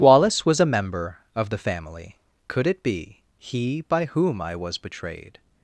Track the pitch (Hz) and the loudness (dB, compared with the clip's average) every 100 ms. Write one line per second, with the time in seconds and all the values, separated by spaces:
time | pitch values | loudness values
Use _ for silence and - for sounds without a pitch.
0 | 139 135 208 - 165 156 170 110 98 90 | 10 8 6 2 0 2 2 2 -2 -6
1 | 85 85 _ 113 107 107 110 87 80 82 | -8 -12 _ -6 -4 -4 -4 -6 -10 -14
2 | 87 - _ _ - 131 143 190 131 92 | -16 -20 _ _ -6 -2 -2 -2 -4 -4
3 | 76 - _ _ - 123 120 151 - 165 | -8 -20 _ _ -8 -4 -4 -4 -2 -2
4 | 160 151 185 107 82 87 87 87 - - | -2 0 0 -2 -6 -6 -8 -8 -12 -12
5 | 87 80 76 - _ _ | -12 -12 -18 -20 _ _